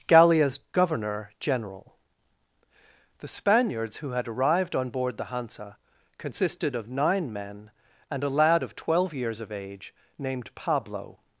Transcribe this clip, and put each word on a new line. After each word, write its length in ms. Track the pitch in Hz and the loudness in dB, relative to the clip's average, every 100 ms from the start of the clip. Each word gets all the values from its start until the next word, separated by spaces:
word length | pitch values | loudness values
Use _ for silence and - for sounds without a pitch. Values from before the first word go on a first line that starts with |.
| - | 10
GALLIA'S 500 | 165 170 165 143 - _ | 8 10 6 2 -2 _
GOVERNOR 580 | - 175 143 107 104 104 _ | 0 2 0 -4 -6 -8 _
GENERAL 540 | - 127 104 95 - _ _ _ _ _ _ _ _ _ _ _ _ _ | -2 -2 -2 -10 -18 _ _ _ _ _ _ _ _ _ _ _ _ _
The 80 | 139 | -10
Spaniards 720 | - - 226 240 113 113 - | -2 4 4 2 -2 -4 -6
who 140 | 143 | -4
had 160 | 123 120 | -4 -4
arrived 480 | 113 135 175 185 | 0 2 2 0
on 140 | 156 131 | -2 -2
board 280 | 127 127 113 | -2 -4 -4
the 80 | |
Hansa 520 | 104 123 117 - 104 104 _ _ _ - | -6 -6 -6 -10 -14 -16 _ _ _ -12
consisted 580 | 147 - 180 - 156 | -10 -2 -2 0 -4
of 140 | 127 110 | -4 -6
nine 420 | 127 156 196 147 | 0 2 2 -2
men 380 | 104 101 104 110 _ _ _ _ | -6 -8 -12 -18 _ _ _ _
and 140 | 139 | -4
a 60 | 139 | -2
lad 340 | 139 156 165 | 2 4 4
of 120 | 127 | 0
twelve 380 | - - 165 185 | -8 0 0 0
years 260 | 143 120 107 | -2 -4 -4
of 120 | 104 | -6
age, 420 | 104 98 98 - _ _ - | -8 -8 -12 -16 _ _ -8
named 340 | 135 131 117 | -6 -6 -8
Pablo. 640 | - - 147 107 104 98 92 _ _ | -8 -2 -2 -2 -10 -10 -18 _ _